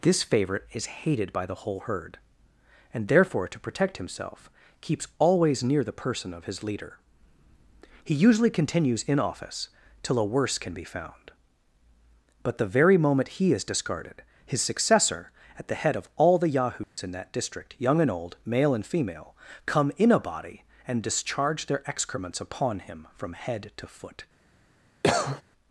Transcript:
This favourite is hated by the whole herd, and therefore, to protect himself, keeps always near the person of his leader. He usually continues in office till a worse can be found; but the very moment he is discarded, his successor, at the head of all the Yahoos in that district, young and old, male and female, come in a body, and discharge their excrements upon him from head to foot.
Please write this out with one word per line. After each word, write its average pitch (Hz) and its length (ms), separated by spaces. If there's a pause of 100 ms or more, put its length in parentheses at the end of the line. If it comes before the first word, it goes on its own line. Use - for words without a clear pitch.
This 185 220
favourite 98 480
is - 160
hated 110 440
by 92 140
the 92 160
whole 98 200
herd, 90 360 (760)
and 110 160
therefore, 127 400
to - 120
protect - 380
himself, - 520 (320)
keeps - 240 (140)
always 160 440
near 135 200
the 104 100
person 101 400
of 85 120
his 101 180
leader. - 340 (1040)
He 151 120
usually 220 340
continues 147 540
in 143 160
office - 500 (320)
till 131 160
a 110 80
worse 117 320
can - 160
be 82 140
found; - 460 (1120)
but 120 140
the 107 120
very 156 260
moment 143 440
he 190 120
is 104 160
discarded, - 540 (240)
his - 160
successor, - 680 (260)
at - 100
the - 140
head 135 160
of 95 180
all 175 220
the 170 100
Yahoos 127 560
in 90 80
that 90 220
district, - 440
young 139 220
and 147 100
old, 87 360
male 131 280
and 104 120
female, 90 500 (300)
come 143 320
in 233 140
a 180 80
body, 85 440 (240)
and 120 160
discharge 147 640
their 139 200
excrements - 540
upon 113 400
him 80 260 (120)
from 87 160
head 107 420
to - 100
foot. - 380 (1500)